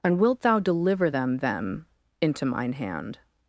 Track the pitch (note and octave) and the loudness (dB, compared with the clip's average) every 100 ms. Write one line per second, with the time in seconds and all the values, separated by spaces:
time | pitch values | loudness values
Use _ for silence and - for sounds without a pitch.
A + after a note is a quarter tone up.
0 | F3+ F3 A3+ B3+ A#3+ A3 F#3 E3+ F3+ G3 | 2 4 2 2 2 2 2 0 0 2
1 | E3+ C3+ B2+ B2+ C3 G2+ G2 F#2+ - _ | 2 2 0 0 -2 -2 -4 -6 -12 _
2 | _ _ D#3 C#3+ C3+ A#2+ B2 C3+ G#2 D#2+ | _ _ -2 0 -2 -2 -4 -6 -6 -6
3 | E2 - _ _ | -10 -14 _ _